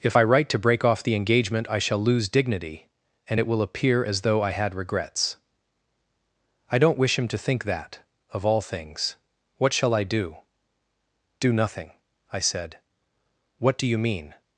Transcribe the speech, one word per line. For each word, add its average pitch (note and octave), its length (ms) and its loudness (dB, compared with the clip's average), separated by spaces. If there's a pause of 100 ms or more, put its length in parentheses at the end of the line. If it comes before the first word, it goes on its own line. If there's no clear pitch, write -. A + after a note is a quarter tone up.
If A#2+ 160 2
I A#2 80 8
write C3 260 2
to B2 80 -2
break A#2 260 0
off A#2 200 2
the A2+ 120 0
engagement A2 540 0
I G#2+ 80 -2
shall G#2 200 -2
lose A2 320 0
dignity, F#2+ 580 -2 (400)
and A2+ 120 0
it A2+ 80 0
will A2+ 160 0
appear B2 420 0
as G#2 160 -4
though G#2+ 220 2
I G2 100 -2
had G2 220 -2
regrets. F#2 640 -4 (1300)
I B2 80 2
don't D3+ 200 4
wish C3 200 2
him B2+ 100 0
to G#2+ 100 -2
think B2+ 260 -2
that, F2+ 340 -6 (320)
of G2 140 -6
all A2 160 4
things. - 560 -8 (400)
What C3+ 160 2
shall A#2+ 220 2
I G#2 100 2
do?" F#2+ 320 -2 (1040)
"Do B2+ 120 4
nothing," G#2+ 400 -2 (400)
I G#2 60 -6
said. F2 380 -4 (840)
"What C3 180 2
do C3+ 100 -2
you A#2 120 0
mean?" F#2+ 360 -4 (240)